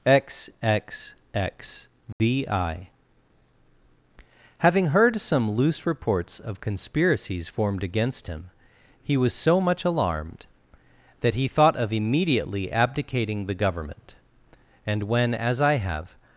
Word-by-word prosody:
X 135 +2 +4
X 105 -2 -1 0.2
X - - -5 0.2
V 125 +5 0
I. 90 -2 -3 1.7
Having 180 +2 +4
heard 215 - +5
some 130 - +2
loose 135 +9 0
reports 135 - -2
of 105 -4 -10
conspiracies 105 - -1
formed 100 0 -3
against 110 +6 -2
him, 85 -2 -10 0.6
he 145 - 0
was 125 -2 +2
so 170 +4 +5
much 180 0 0
alarmed, 85 - -2 0.7
that 120 -1 +2
he 130 +3 0
thought 155 +5 +5
of 115 -3 -2
immediately 110 - 0
abdicating 115 -4 -1
the 100 -1 -4
government. 85 -7 -4 0.7
And 105 0 -2
when, 120 +3 +1
as 120 +3 -1
I 145 0 +4
have 90 -5 -6
115 Hz, 120 wpm, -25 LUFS, 100-145 Hz, 1.7 s, heard